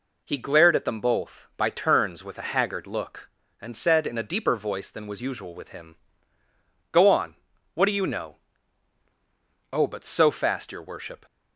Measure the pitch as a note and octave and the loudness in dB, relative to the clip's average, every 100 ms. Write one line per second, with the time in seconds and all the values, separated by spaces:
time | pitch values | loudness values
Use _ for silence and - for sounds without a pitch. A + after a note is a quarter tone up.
0 | _ _ _ C#3 B2+ D3 E3+ D3+ - A2+ | _ _ _ -6 2 6 6 6 0 -2
1 | A#2+ A2 E2+ - - - A2+ - D#3+ C#3+ | 0 0 -2 -14 -20 -4 -4 -2 0 2
2 | G2+ F2 G2 - - C3+ A2 F#2 F#2+ G#2+ | 0 -6 -12 -10 -4 -2 -2 -6 -6 -6
3 | F#2 - - _ _ _ A#2 A#2 E3+ D#3+ | -6 -12 -20 _ _ _ -12 -4 2 2
4 | D3+ A#2+ G#2+ G3 E3+ A#2 G#2 G2 F#2+ A2+ | 2 -6 -4 -2 -2 -2 -2 -4 -6 -12
5 | G#2 G2+ B2+ B2 F#2 E2+ E2+ F2+ E2 E2 | -10 -8 -8 -8 -10 -12 -14 -14 -16 -20
6 | _ _ _ _ _ _ _ _ _ E3 | _ _ _ _ _ _ _ _ _ 6
7 | G3 C#3 E2+ _ _ _ _ - G3 G3+ | 6 6 0 _ _ _ _ 0 0 2
8 | F3 G2 E2 - _ _ _ _ _ _ | -2 -4 -8 -14 _ _ _ _ _ _
9 | _ _ _ _ _ _ _ C#3+ C#3+ G#2 | _ _ _ _ _ _ _ -2 -2 -2
10 | - - D#3 - B2 F#2 - F#2 E2 E2+ | -8 2 2 4 -2 -2 -8 -14 -12 -12
11 | - F2 - _ _ | -12 -14 -18 _ _